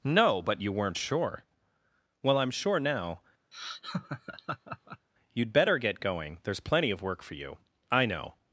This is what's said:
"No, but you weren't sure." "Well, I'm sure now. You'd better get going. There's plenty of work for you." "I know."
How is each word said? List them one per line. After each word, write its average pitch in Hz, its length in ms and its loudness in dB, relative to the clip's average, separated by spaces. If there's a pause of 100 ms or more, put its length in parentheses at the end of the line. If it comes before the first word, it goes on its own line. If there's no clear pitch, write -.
"No, 151 380 4
but 101 180 0
you 101 120 0
weren't 98 260 0
sure." - 480 -2 (800)
"Well, 139 140 6
I'm 127 140 2
sure 196 280 0
now. 120 400 -2 (2250)
You'd 113 200 -2
better 170 260 6
get 107 220 -2
going. 82 420 -4
There's 101 160 -4
plenty 151 320 0
of 92 100 -4
work 95 220 -4
for - 120 -12
you." 71 240 -12 (300)
"I 127 160 4
know." 90 300 -6 (180)